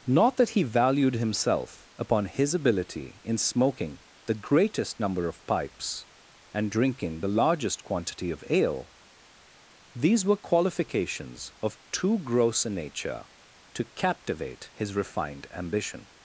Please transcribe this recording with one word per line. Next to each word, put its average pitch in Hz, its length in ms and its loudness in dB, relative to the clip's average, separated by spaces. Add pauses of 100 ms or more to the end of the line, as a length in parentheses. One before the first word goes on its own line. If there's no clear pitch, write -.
Not 190 320 4
that 240 140 4
he 196 120 2
valued 127 520 4
himself 107 720 -2 (100)
upon 104 280 2
his 143 280 0
ability 95 680 -2
in 113 140 -2
smoking 120 640 0 (260)
the 113 80 0
greatest 143 640 0
number 92 280 0
of - 180 -6
pipes, - 640 -4 (460)
and 104 180 -2
drinking 104 520 0
the 98 80 -2
largest 120 540 0
quantity 87 480 -4
of 76 200 -8
ale: 90 420 0 (1000)
these 185 320 2
were 202 100 4
qualifications 117 1160 -2 (100)
of 110 160 -2 (120)
too 214 280 0
gross 120 480 2
a 113 40 -2
nature 73 540 -6 (480)
to 120 120 -4
captivate 80 920 -4
his 101 200 -4
refined 76 560 -4
ambition. 90 580 -6 (160)